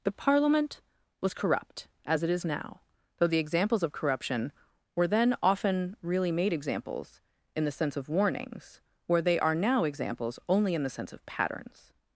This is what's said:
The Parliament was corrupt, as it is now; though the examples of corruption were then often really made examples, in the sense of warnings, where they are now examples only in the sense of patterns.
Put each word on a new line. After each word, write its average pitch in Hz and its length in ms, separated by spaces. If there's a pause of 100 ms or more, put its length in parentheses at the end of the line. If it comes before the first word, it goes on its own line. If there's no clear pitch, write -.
The - 80
Parliament 294 680 (400)
was 190 140
corrupt, - 520 (180)
as 156 180
it 165 60
is 175 140
now; - 380 (380)
though 175 80
the 165 100
examples 170 460
of 147 80
corruption 131 600 (440)
were 175 120
then 226 360
often 185 580
really 180 300
made 175 220
examples, 123 680 (340)
in 156 100
the 147 60
sense 147 240
of 135 140
warnings, - 720 (240)
where 170 160
they 175 160
are 160 160
now 208 300
examples 127 560 (100)
only 196 240
in 156 80
the 135 80
sense - 240
of - 140
patterns. - 680 (220)